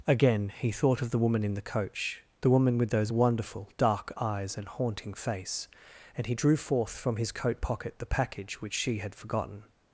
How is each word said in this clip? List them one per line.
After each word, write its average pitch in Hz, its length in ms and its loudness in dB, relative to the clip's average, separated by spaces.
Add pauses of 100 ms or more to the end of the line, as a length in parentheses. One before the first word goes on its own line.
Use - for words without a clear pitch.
Again 113 440 4
he - 200 -2
thought 131 320 2
of 117 80 -4
the 123 80 2
woman 113 240 4
in 104 100 0
the 101 80 -6
coach - 600 -6 (180)
the 135 80 4
woman 127 300 6
with 117 100 2
those 110 240 2
wonderful, 113 640 0
dark 107 400 0
eyes 101 400 -4
and 98 100 -8
haunting 107 480 -4
face - 540 -6 (480)
and 117 100 -4
he 117 100 -2
drew 147 200 6
forth 123 360 0
from 117 260 -2
his 110 160 -2
coat - 260 -2
pocket - 380 -4
the - 80 -8
package - 560 -4
which 107 120 -8
she 113 260 -2
had 98 140 -8
forgotten. 104 520 -6 (280)